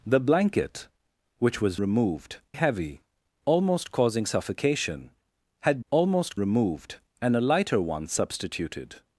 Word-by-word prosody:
The 135 - +5
blanket, 165 +10 +1 0.5
which 120 -1 +1
was 100 -4 0
removed 100 - -1
heavy, 110 - -2 0.4
almost 175 +3 +2
causing 115 -3 +2
suffocation, 100 - -1 0.5
had 145 -4 +2
almost 175 - +2
removed, 100 - -1 0.2
and 120 0 +3
a - - +2
lighter 155 - +3
one 80 -3 -5
substituted. - - -4
120 Hz, 110 wpm, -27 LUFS, 100-150 Hz, 0.5 s, The